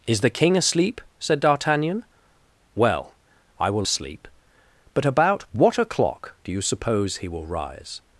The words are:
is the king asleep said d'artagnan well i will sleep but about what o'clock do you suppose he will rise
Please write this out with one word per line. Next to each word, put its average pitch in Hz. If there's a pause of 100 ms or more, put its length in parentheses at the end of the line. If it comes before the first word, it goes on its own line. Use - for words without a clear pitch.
is 113
the 127
king 175
asleep 175 (180)
said 151
d'artagnan 151 (720)
well 98 (460)
i 90
will 101
sleep - (680)
but 143
about 156
what 190
o'clock -
do 90
you 95
suppose 101
he 95
will 82
rise 73 (200)